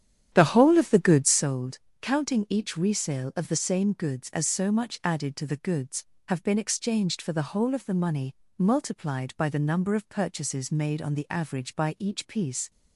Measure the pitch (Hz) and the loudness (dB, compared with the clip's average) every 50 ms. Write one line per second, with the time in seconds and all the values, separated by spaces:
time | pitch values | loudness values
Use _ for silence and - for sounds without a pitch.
0 | _ _ _ _ _ _ _ 185 165 147 - 226 262 311 339 339 277 - - 190 | _ _ _ _ _ _ _ 6 6 8 8 8 8 8 8 6 6 6 4 4
1 | - 196 165 139 139 - - - 165 139 135 127 123 131 - - _ - _ _ | 6 6 6 6 6 2 0 2 0 -2 -2 -2 -4 -6 -8 -12 _ -20 _ _
2 | - - 262 302 294 - 262 220 208 _ 196 208 208 - - 160 175 208 208 - | -4 -2 0 0 0 0 0 -2 0 _ -2 -2 -2 -4 -4 -2 0 0 0 -2
3 | - - 143 131 127 135 - - 160 - 165 - - - 190 180 196 208 196 - | -2 -4 -4 -4 -4 -4 -4 -6 -4 -2 -4 -4 -2 0 0 2 2 0 0 0
4 | 175 147 131 127 - - - 165 160 - - - 190 202 208 226 240 233 - - | -2 -4 -4 -4 -8 -6 -4 -4 -2 -2 -2 -2 0 0 0 0 -2 -4 -8 -4
5 | - 175 165 151 147 139 139 - 156 131 147 139 - 190 175 143 131 - - - | -2 -2 -2 -2 -4 -6 -6 -6 -6 -6 -6 -4 -2 -2 -2 -2 -2 -4 -8 -12
6 | - _ - - _ - 185 160 _ 208 202 220 208 - - - - 233 226 214 | -12 _ -20 -20 _ -4 -4 -2 _ 0 0 0 0 -2 -6 -4 -2 -2 0 0
7 | 202 170 - - - - 156 160 147 139 - 202 226 254 269 262 - - 190 180 | 0 0 -2 -4 -6 -4 -4 -4 -4 -2 -2 -2 0 0 -2 -4 -4 -2 -2 0
8 | 175 175 156 139 131 131 - _ - _ _ - 180 196 247 294 - - 208 _ | 0 0 -2 -2 -4 -6 -8 _ -20 _ _ 0 2 2 2 2 0 -4 -10 _
9 | - 151 135 131 131 131 - - 160 147 147 147 147 147 160 180 180 202 208 220 | -4 -4 -4 -4 -6 -8 -4 -2 -2 0 0 0 0 2 0 0 0 0 -2 -2
10 | - _ - 214 185 - - - 147 - - 135 127 - 156 151 151 151 151 151 | -4 _ -4 -4 -4 -4 -4 -8 -8 -6 -6 -6 -4 -2 -2 -2 0 -2 -2 -4
11 | 156 151 147 143 147 _ - 175 165 - - 131 131 - - - 156 156 - _ | -2 -4 -4 -4 -4 _ -4 -4 -4 -4 -6 -8 -8 -8 -4 -2 -2 -2 -2 _
12 | 208 196 208 - - - - 226 180 131 127 - - - _ _ _ _ _ | -6 -6 -6 -8 -12 -8 -4 -4 -4 -4 -4 -6 -8 -10 _ _ _ _ _